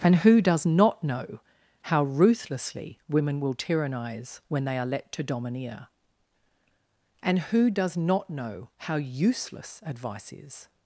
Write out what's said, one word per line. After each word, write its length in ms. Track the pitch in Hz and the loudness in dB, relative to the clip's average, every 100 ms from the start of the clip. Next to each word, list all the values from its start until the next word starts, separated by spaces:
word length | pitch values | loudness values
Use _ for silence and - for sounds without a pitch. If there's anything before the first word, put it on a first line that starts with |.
And 160 | 175 175 | 6 8
who 240 | 220 226 | 8 8
does 240 | 190 170 | 6 2
not 380 | 170 165 220 - | 2 6 4 4
know 360 | 147 123 - 107 _ _ _ _ | -4 -4 -8 -14 _ _ _ _
how 200 | - 160 | -2 0
ruthlessly 960 | 139 135 202 233 - 131 - - - - - | 2 4 4 4 -2 -8 -8 -10 -12 -16 0
women 320 | 151 147 143 | 0 0 -2
will 140 | 139 | -4
tyrannize 880 | 127 - 160 143 127 117 113 123 - _ | -4 -2 -2 -2 -6 -8 -10 -14 -18 _
when 180 | 147 | -2
they 120 | 135 131 | -2 -2
are 80 | |
let 260 | 123 135 - | -2 -4 -6
to 100 | - | -10
domineer? 640 | 143 123 120 123 123 110 - _ _ _ _ _ _ _ _ _ _ _ _ _ | -6 -6 -6 -8 -8 -12 -16 _ _ _ _ _ _ _ _ _ _ _ _ _
and 160 | 185 180 | 0 0
who 300 | 156 226 240 | 0 2 2
does 260 | 202 185 | 0 -2
not 340 | 175 165 190 - | -2 0 0 -2
know 400 | 147 117 92 120 _ | -8 -8 -10 -14 _
how 160 | - | -6
useless 880 | 156 135 127 202 247 - - - - | -4 -4 0 0 0 -8 -12 -16 -14
advice 480 | 170 123 123 101 - | -12 -8 -8 -10 -14
is? 340 | - 143 - - _ | -18 -18 -20 -20 _